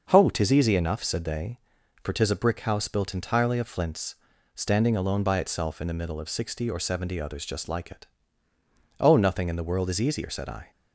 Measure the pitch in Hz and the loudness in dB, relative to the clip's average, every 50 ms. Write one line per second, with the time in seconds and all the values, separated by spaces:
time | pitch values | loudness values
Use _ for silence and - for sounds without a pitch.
0 | _ - - 196 196 120 - - 104 95 131 143 131 117 101 90 85 82 98 - | _ 8 6 8 8 6 4 2 2 4 6 4 6 6 4 4 2 2 -2 -2
1 | - - - 87 82 80 78 78 82 104 123 _ _ _ _ _ _ _ _ _ | -4 -4 -4 -4 -2 -4 -4 -4 -6 -8 -10 _ _ _ _ _ _ _ _ _
2 | _ - - - 113 98 101 98 - 117 110 - - 113 107 104 - - - 104 | _ -6 0 0 2 2 2 2 0 0 0 0 -4 -2 -2 -2 -4 -2 -2 -2
3 | 98 - - 92 - - - 117 120 120 123 120 117 - - - 85 80 78 - | -2 -2 -4 -8 -4 0 0 2 2 2 0 -2 -4 -4 -4 -2 -2 -2 -4 -8
4 | - - - _ _ _ _ _ _ _ _ - - - 104 104 113 117 113 98 | -10 -12 -12 _ _ _ _ _ _ _ _ -8 0 2 2 4 4 4 2 2
5 | 92 95 98 101 98 98 95 92 78 - - - 82 80 - - 85 85 82 82 | 0 0 0 2 2 2 0 0 -2 -4 -4 -4 -4 -4 -4 -4 -6 -4 -4 -4
6 | 85 82 78 78 80 - - - 120 - - - 120 117 90 85 - - 92 87 | -4 -6 -6 -8 -8 -8 -6 -6 -6 -6 -6 -6 -4 -4 -4 -4 -4 -4 -2 -4
7 | 90 87 92 85 76 69 71 71 - - 71 - - - 82 87 87 - - _ | -2 -4 -4 -4 -6 -6 -8 -10 -8 -8 -8 -8 -6 -6 -6 -6 -6 -10 -16 _
8 | - _ _ _ _ _ _ _ _ _ _ _ _ _ _ _ _ _ _ _ | -20 _ _ _ _ _ _ _ _ _ _ _ _ _ _ _ _ _ _ _
9 | - 147 160 123 98 95 90 - 90 87 85 82 85 82 87 95 92 90 90 98 | 6 6 6 8 6 4 2 0 -4 -2 -2 -4 -4 -2 -2 -2 -2 -2 -2 -2
10 | 113 143 151 - - - - - 69 - - 110 - - _ _ _ _ | -2 -2 -2 -4 -8 -8 -8 -10 -8 -10 -10 -12 -14 -18 _ _ _ _